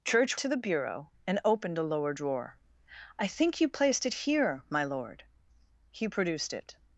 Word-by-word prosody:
Church 250 0 +4
to 275 - 0
the 295 - +1
bureau 165 - -2 0.2
and 190 +2 +2
opened 210 -6 +2
a 160 - +1
lower 150 -2 -1
drawer. 140 -4 -4 0.6
"I 210 - +1
think 320 - +1
you 320 - +6
placed 275 -2 +3
it 250 - +1
here, 285 - +1
my 150 0 +2
Lord." 135 -4 -6 0.7
He 220 - -3
produced 170 -7 -1
it. - - -10
195 Hz, 170 wpm, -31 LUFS, -, 0.7 s, you